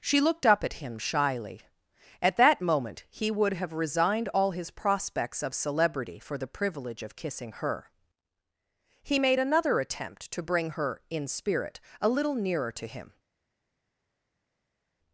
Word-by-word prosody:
She 285 - +4
looked 320 0 +2
up 210 -2 +7
at - - -2
him 125 -7 -9
shyly. 130 -4 -1 0.6
At 180 +2 +3
that 280 +2 +8
moment, 150 - -1
he 215 - -2
would 210 -2 +2
have 180 -3 -5
resigned 170 +7 +1
all 195 0 +2
his 175 -2 -7
prospects 200 - -1
of 130 - -3
celebrity 145 -3 0
for 145 - -7
the 130 -1 -6
privilege 140 - -5
of 110 - -11
kissing 130 -7 -6
her. - - -5 1.1
He 280 -2 +2
made 260 -1 +4
another 300 +4 +3
attempt - - -6
to 175 - -4
bring 170 -1 0
her 150 -3 -4
in 155 -4 -4
spirit 195 +8 -2 0.2
a 215 - +3
little 290 +5 +1
nearer 185 - -1
to 115 - -8
him. 115 - -13
175 Hz, 150 wpm, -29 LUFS, 140-215 Hz, 1.1 s, that